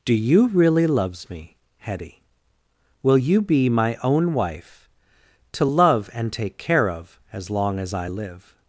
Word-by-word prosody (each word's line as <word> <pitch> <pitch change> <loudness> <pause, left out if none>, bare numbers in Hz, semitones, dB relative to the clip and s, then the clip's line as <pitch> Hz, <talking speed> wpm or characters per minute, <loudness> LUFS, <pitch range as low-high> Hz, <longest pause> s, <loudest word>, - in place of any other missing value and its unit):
"Do 120 - +1
you 140 - +4
really 165 -5 +3
loves 95 - -3
me, 85 -4 -15 0.2
Hetty? - - -11 0.8
Will 135 0 +5
you 170 +12 +2
be 150 -10 +2
my 115 0 0
own 155 +6 +1
wife, 85 - -6 0.6
to 150 - -1
love 145 - +3
and 115 -1 -5
take 105 -3 -7
care 165 -11 +1
of 85 +2 -12
as 95 -1 -11
long 100 -1 -2
as 95 0 -7
I 90 -3 -5
live?" 95 +1 -11
115 Hz, 160 wpm, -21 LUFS, 95-155 Hz, 0.8 s, Will